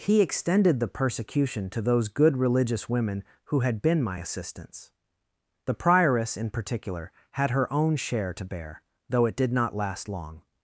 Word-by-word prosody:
He 210 +1 +4
extended 180 - +3
the 120 - 0
persecution 120 -2 -2
to 115 - -5
those 120 0 +2
good 145 +8 +4
religious 125 -3 +1
women 110 -5 -1 0.2
who 145 - 0
had 120 -4 -1
been 160 0 +3
my 95 -8 -3
assistants. 85 -2 -9 0.7
The - - 0
prioress 145 - +4
in 110 0 -4
particular 100 -7 -6 0.2
had 140 0 0
her 130 +1 0
own 155 +1 +2
share 110 -7 -3
to 95 - -8
bear, 80 -4 -10 0.3
though 120 -1 +4
it 115 - -2
did 130 -2 0
not 120 -4 0
last 100 -2 -4
long. 80 -6 -9
120 Hz, 170 wpm, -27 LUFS, 100-135 Hz, 0.7 s, He